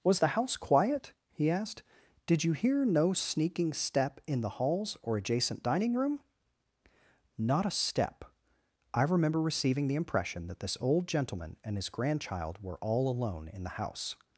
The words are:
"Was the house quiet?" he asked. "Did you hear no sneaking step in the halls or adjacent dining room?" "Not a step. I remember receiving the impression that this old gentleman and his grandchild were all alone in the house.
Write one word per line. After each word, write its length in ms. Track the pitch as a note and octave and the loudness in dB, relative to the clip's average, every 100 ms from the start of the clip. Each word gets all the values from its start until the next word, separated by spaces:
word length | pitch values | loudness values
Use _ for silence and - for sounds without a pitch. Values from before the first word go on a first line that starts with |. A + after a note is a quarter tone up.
"Was 160 | F3 F#3+ | 4 4
the 140 | D#3 | 4
house 240 | G#3+ B3+ - | 2 -2 -6
quiet?" 560 | - C#3+ G#3 C#4+ - _ _ | 4 4 6 0 -6 _ _
he 180 | - D3+ | 0 0
asked. 340 | F3+ G#3+ - _ - _ _ | 2 -4 -10 _ -20 _ _
"Did 180 | - E3 | 0 2
you 100 | E3 | 2
hear 320 | D3+ B3 C#4 | 2 2 2
no 280 | C4 D#3 F3 | 4 4 4
sneaking 600 | F#3 - - D#3+ F3+ E3+ | 2 -2 0 0 0 -2
step 460 | D3+ - C#3 C3 - | -2 0 0 0 -4
in 160 | - C3 | -4 -2
the 160 | A2 - | -2 -2
halls 400 | C3 F3+ G#3 - | 0 0 -4 -6
or 140 | - G#2+ | -2 -2
adjacent 440 | G2+ A#2+ - - | 0 0 0 -2
dining 320 | A#2+ D#3 A#3 | 0 0 2
room?" 280 | A#3+ C#4 D4 _ _ _ _ _ _ _ _ _ _ _ - | 0 0 -2 _ _ _ _ _ _ _ _ _ _ _ -4
"Not 300 | A2+ D3 G3+ | 0 2 0
a 40 | |
step. 540 | - - - - - - _ _ _ _ _ _ | -2 -2 0 -2 -4 -20 _ _ _ _ _ _
I 100 | A2+ | 0
remember 360 | C#3+ F3+ D#3 D#3+ | 2 4 4 2
receiving 480 | D#3+ - C3+ C3 C#3 | 0 0 0 0 0
the 80 | |
impression 520 | C#3+ E3+ G#2 F2+ F2 E2+ | -2 0 -2 -2 -6 -8
that 120 | F2 | -6
this 180 | G2+ - | -8 -2
old 260 | B2+ E3 F3 | 2 2 2
gentleman 500 | D3+ C3 F#2 D#2+ - | -2 -2 -4 -8 -10
and 120 | G#2+ | -6
his 140 | G2+ - | -4 -4
grandchild 760 | - C3 D3+ - F#2 D#2+ F2 | -2 0 -2 -2 -4 -4 -6
were 160 | F#2+ E2+ | -8 -6
all 280 | G#2+ A#2 C3 | 0 2 2
alone 400 | B2 A#2 E2+ D#2+ | 0 -2 -4 -8
in 160 | G2 | -8
the 120 | F2+ - | -8 -4
house. 380 | G#2 - - - _ | -6 -6 -12 -12 _